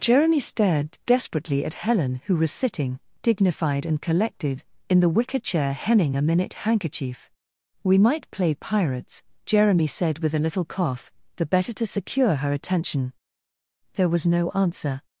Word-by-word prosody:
Jeremy 295 Hz, +6 st, +5 dB
stared 175 Hz, -, +1 dB
desperately 155 Hz, -, +1 dB
at 155 Hz, -, -5 dB
Helen 150 Hz, -, -1 dB
who 190 Hz, -, +1 dB
was 160 Hz, -2 st, +2 dB
sitting, 145 Hz, -, -1 dB, 0.2 s
dignified 175 Hz, -10 st, +1 dB
and 155 Hz, -2 st, -2 dB
collected, 165 Hz, -6 st, -2 dB, 0.3 s
in 180 Hz, -1 st, +5 dB
the 175 Hz, -2 st, +3 dB
wicker 245 Hz, +6 st, 0 dB
chair 150 Hz, -, -1 dB
hemming 175 Hz, -3 st, +2 dB
a 140 Hz, -, 0 dB
minute 170 Hz, +6 st, -1 dB
handkerchief. 160 Hz, -, -2 dB, 0.5 s
"We 190 Hz, 0 st, +4 dB
might 250 Hz, +10 st, +2 dB
play 175 Hz, -6 st, 0 dB
Pirates," 155 Hz, -8 st, -2 dB, 0.2 s
Jeremy 205 Hz, -6 st, +4 dB
said 155 Hz, 0 st, 0 dB
with 160 Hz, -1 st, -2 dB
a 155 Hz, -, +1 dB
little 160 Hz, +4 st, -1 dB
cough, 155 Hz, -7 st, -4 dB, 0.2 s
the 170 Hz, -, -2 dB
better 185 Hz, +7 st, 0 dB
to 230 Hz, -, -2 dB
secure 215 Hz, -, +1 dB
her 145 Hz, +1 st, -2 dB
attention. 145 Hz, -4 st, -1 dB, 0.8 s
There 185 Hz, -2 st, +1 dB
was 170 Hz, -1 st, +1 dB
no 170 Hz, 0 st, +2 dB
answer. 165 Hz, -8 st, -1 dB
170 Hz, 155 wpm, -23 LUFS, 145-205 Hz, 0.8 s, Jeremy